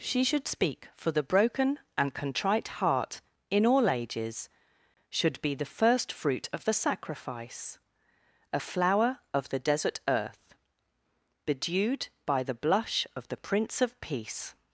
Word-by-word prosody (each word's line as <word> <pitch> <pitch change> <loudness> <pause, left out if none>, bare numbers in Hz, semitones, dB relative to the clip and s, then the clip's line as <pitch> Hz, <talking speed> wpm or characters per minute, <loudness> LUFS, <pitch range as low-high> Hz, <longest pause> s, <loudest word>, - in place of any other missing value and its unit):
She 255 0 +2
should 280 +2 +2
speak - - -1
for 165 - -1
the 155 -1 +2
broken 235 - +3 0.2
and 140 - +2
contrite 195 - 0
heart - - +1 0.3
in 205 +3 +5
all 255 -1 +6
ages, 115 -5 -2 0.6
should - - +1
be 145 -1 +1
the 140 - -3
first 230 - +3
fruit 140 -5 -2
of - - -6
the 220 - +3
sacrifice, 130 - -3 0.7
a - - +1
flower 200 +8 +2
of 140 -2 0
the 135 - -1
desert 150 +2 +1
earth, - - -2 0.9
bedewed 185 - 0 0.2
by 135 -3 +2
the 130 - -3
blush 160 - +2
of - - -9
the - - -5
Prince 215 +5 -1
of 245 0 +1
Peace. 125 -8 -6
180 Hz, 145 wpm, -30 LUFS, 135-225 Hz, 0.9 s, all